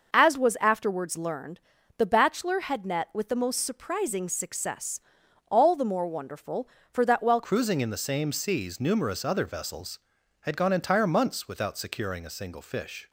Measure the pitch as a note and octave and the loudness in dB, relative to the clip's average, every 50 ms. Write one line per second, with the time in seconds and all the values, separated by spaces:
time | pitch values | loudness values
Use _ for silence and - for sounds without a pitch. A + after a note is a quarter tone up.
0 | _ _ - A3+ C#4+ D#4+ C#4+ C4+ B3+ A#3+ G3+ - - G#3+ A3 - - G#3+ F#3 F3+ | _ _ 6 8 8 8 6 6 2 2 2 4 4 4 4 4 0 -2 -2 -2
1 | F3+ E3 - E3 E3 E3 D#3+ C3+ C3 C#3 F3 - _ _ _ _ _ _ _ - | -4 -4 -6 -4 -4 -4 -4 -4 -8 -12 -14 -16 _ _ _ _ _ _ _ -2
2 | A3+ F3+ A#3 A3 B3+ D#4 - - - F4 F#4 G4 - - C#4 A3+ F#3 F#3+ F3 E3+ | 2 4 6 6 6 4 2 -2 -4 -2 -2 -2 -2 -4 -6 -4 -2 -2 -2 -2
3 | - _ - G#3 G#3+ _ B3 B3 B3 B3+ B3 - - - B3 _ - - E4+ G#4 | -2 _ -4 -6 -2 _ -2 0 0 0 0 -2 -4 -4 -6 _ -8 -6 -2 -2
4 | G4+ B3+ G3+ F#3+ F#3 F3 - - F#3 - - - - F#3 B2 - - - - - | -2 -2 -2 -4 -4 -4 -6 -6 -6 -8 -8 -6 -6 -6 -6 -6 -8 -8 -8 -10
5 | _ _ _ _ _ _ _ _ _ _ - A3 C#4+ E4+ F4+ C#4+ C4 G#3+ F#3+ F3+ | _ _ _ _ _ _ _ _ _ _ 4 6 6 6 6 2 0 -2 -2 -2
6 | F3 F3 D#3+ D#3 C3+ C3 D3 D3 _ - D3+ G#3+ C4 _ _ _ _ _ _ B3 | -4 -4 -4 -8 -8 -10 -14 -14 _ -6 -6 -6 -6 _ _ _ _ _ _ 0
7 | B3 A3+ A#3+ - - A#3 A#3 A#3 - - F#3+ A#3 C4 G#3+ F#3+ C#3+ B2 A2 G2+ - | 4 4 4 4 4 2 2 2 2 0 0 0 2 2 0 0 0 -2 -2 -4
8 | - - C3+ C#3+ D#3 D3+ C3+ - - G3+ G3 C3+ F#2+ F2+ F2+ - B2 D#3 G#3+ A3+ | -4 -2 -2 0 0 -2 -2 -2 -2 -2 -2 -2 -2 -6 -6 -4 0 0 0 2
9 | D#3+ G#2+ F#2 - - C#3 F#3+ G3+ C3 - - D#2+ D2+ - D#2 D#2 F#2 - - - | 0 -2 -2 -2 -2 -2 -2 -2 -2 -4 -4 -8 -8 -8 -10 -10 -12 -12 -14 -16
10 | _ _ _ _ _ _ _ _ _ E3+ - - F3+ F#3+ F#3+ F3 - - F#3 G#3+ | _ _ _ _ _ _ _ _ _ -6 -2 0 2 2 2 0 0 2 2 2
11 | A3 F3 D#3 G#3 C4 - - - - - - - G#2+ G2 - - - - - - | 2 2 2 2 2 0 -2 -8 -10 -10 -6 -4 -4 -4 -4 -8 -10 -8 -6 -4
12 | G#2+ G2 F#2 F2 E2 D#2+ - - G2+ F2+ E2 D2 - - - A2+ D#2+ - - - | -4 -4 -4 -6 -8 -12 -10 -10 -10 -10 -10 -14 -12 -8 -6 -6 -6 -8 -14 -16
13 | - _ | -16 _